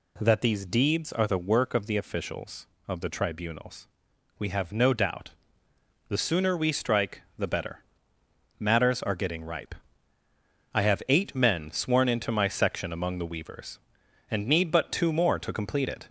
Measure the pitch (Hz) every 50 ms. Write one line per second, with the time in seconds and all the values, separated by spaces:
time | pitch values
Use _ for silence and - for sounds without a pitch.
0 | _ _ _ - 107 110 110 107 - 117 110 98 98 90 95 117 135 147 156 165
1 | 156 - - 127 110 104 101 92 87 95 107 120 127 - - 117 101 104 107 104
2 | - - - 85 - - - - - - - - - _ _ _ _ - 92 85
3 | 90 82 - - 104 87 80 82 87 82 80 78 - - - - - _ _ _
4 | _ _ _ _ _ _ _ _ 107 98 92 101 92 85 104 110 123 131 127 104
5 | 104 85 - - - - - _ _ _ _ _ _ _ _ _ _ _ _ _
6 | _ _ 104 - - - 165 185 190 190 185 165 156 156 147 - - - 110 104
7 | 101 98 - - - _ _ - 101 82 90 85 80 - - - _ _ _ _
8 | _ _ _ _ _ _ _ _ _ _ _ _ 107 104 113 117 123 123 123 -
9 | - 107 98 87 101 85 82 80 80 80 82 73 55 _ - - _ _ _ _
10 | _ _ _ _ _ _ _ _ _ _ _ _ _ _ - 110 101 104 101 92
11 | - - 135 175 202 - - 131 127 117 92 82 78 76 - - - - 123 127
12 | 131 127 120 117 - - 117 107 101 95 - - 110 95 - - - 85 85 85
13 | 87 90 90 87 87 82 85 82 80 - - - - - - - _ _ _ _
14 | _ _ _ _ _ _ 113 104 104 113 151 170 185 160 156 165 - - - -
15 | 170 165 156 156 175 160 101 82 - - 90 - 104 - - 143 135 90 69 -
16 | - -